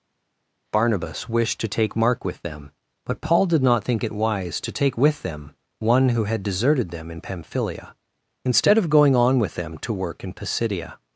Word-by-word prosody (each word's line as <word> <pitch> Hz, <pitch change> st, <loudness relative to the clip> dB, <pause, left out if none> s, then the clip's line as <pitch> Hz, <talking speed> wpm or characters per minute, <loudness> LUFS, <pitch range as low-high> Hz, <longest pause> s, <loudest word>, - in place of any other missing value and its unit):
Barnabas 110 Hz, 0 st, 0 dB
wished 115 Hz, 0 st, 0 dB
to 115 Hz, -, -1 dB
take 110 Hz, +1 st, -1 dB
Mark 115 Hz, 0 st, +1 dB
with 90 Hz, -, -5 dB
them, 75 Hz, -4 st, -9 dB, 0.3 s
but -, -, -4 dB
Paul 170 Hz, +4 st, +3 dB
did 165 Hz, -6 st, +2 dB
not 120 Hz, -4 st, +4 dB
think 120 Hz, -2 st, -1 dB
it 115 Hz, -, -2 dB
wise 105 Hz, -5 st, -2 dB
to -, -, -4 dB
take 140 Hz, -4 st, 0 dB
with 150 Hz, +4 st, +3 dB
them 75 Hz, -4 st, -7 dB, 0.3 s
one 125 Hz, +4 st, +4 dB
who 115 Hz, -3 st, +1 dB
had 110 Hz, -1 st, -2 dB
deserted 115 Hz, -, +1 dB
them 85 Hz, -1 st, -9 dB
in 80 Hz, 0 st, -9 dB
Pamphylia 85 Hz, -4 st, -6 dB, 0.5 s
instead 130 Hz, -, +5 dB
of 190 Hz, -7 st, +2 dB
going 150 Hz, -3 st, +6 dB
on 125 Hz, +1 st, +4 dB
with 110 Hz, -, -1 dB
them 80 Hz, -2 st, -6 dB
to 120 Hz, -, -4 dB
work 95 Hz, -5 st, -5 dB
in 95 Hz, -1 st, -6 dB
Pisidia. 100 Hz, -7 st, -3 dB
115 Hz, 190 wpm, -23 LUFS, 95-125 Hz, 0.5 s, going